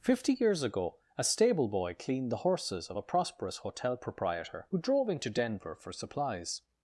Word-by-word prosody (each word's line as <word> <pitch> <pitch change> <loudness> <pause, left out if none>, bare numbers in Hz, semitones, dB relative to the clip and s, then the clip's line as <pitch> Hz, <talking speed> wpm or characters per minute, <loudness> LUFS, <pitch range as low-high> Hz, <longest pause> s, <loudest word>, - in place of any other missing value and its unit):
Fifty 255 +2 +4
years 215 - +3
ago, 115 -5 -2 0.2
a - - -1
stable 230 - +6
boy 90 -4 -2
cleaned 130 +4 -2
the 120 - -2
horses 100 - +1
of - - -7
a 105 - -2
prosperous 180 - -1
hotel 125 0 -3
proprietor, 85 -8 -4
who 190 - +2
drove 265 +5 +3
into 145 -9 -1
Denver 110 -3 -2
for - - -13
supplies. 135 -13 -4
130 Hz, 175 wpm, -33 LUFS, -, 0.2 s, stable